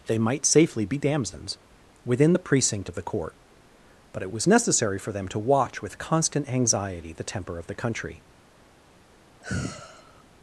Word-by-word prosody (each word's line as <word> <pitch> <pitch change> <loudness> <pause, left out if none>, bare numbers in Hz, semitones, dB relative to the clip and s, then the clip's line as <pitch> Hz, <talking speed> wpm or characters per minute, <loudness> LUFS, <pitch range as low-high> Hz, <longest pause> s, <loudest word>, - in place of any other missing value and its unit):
They 115 - 0
might 115 +6 0
safely 150 -8 +6
be 135 - -4
damsons, 145 - -3 0.5
within 145 +8 +5
the 180 - +4
precinct 130 - +1
of - - -12
the - - -7
court: - - -7 0.7
but - - -10
it 95 - -7
was 110 +2 -3
necessary 175 - +4
for 110 +3 -8
them 95 -2 -7
to 110 - -5
watch 140 +6 +1
with - - -11
constant 160 -3 0
anxiety 100 -10 0
the - - -10
temper 90 -6 -8
of 85 - -13
the 100 - -9
country. 115 -2 -7
115 Hz, 155 wpm, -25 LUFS, 100-145 Hz, 0.7 s, safely